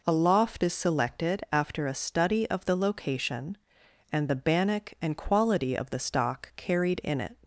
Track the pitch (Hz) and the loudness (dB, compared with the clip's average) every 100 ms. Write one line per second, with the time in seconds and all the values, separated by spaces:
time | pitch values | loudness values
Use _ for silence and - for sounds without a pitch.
0 | - 160 170 196 226 - 175 - 180 151 | 2 4 6 4 2 0 -2 0 0 2
1 | 120 - 165 196 - 151 147 - 143 - | 0 0 -2 -2 -2 -2 0 -4 -4 -4
2 | - 165 175 214 220 185 - 180 196 208 | -4 0 2 2 0 -2 0 0 0 -2
3 | - 131 - 123 143 202 _ _ - _ | -4 -4 -4 -6 -8 -12 _ _ -20 _
4 | _ 151 143 135 160 165 196 208 - - | _ -2 0 0 2 2 2 0 -6 -6
5 | 160 151 - 202 226 190 131 127 131 127 | -4 -4 2 2 4 0 0 -2 -4 -6
6 | - 139 120 131 - - - 175 180 180 | -2 0 0 -4 -14 -12 -2 0 0 -2
7 | - 139 101 240 | -2 -4 -4 -10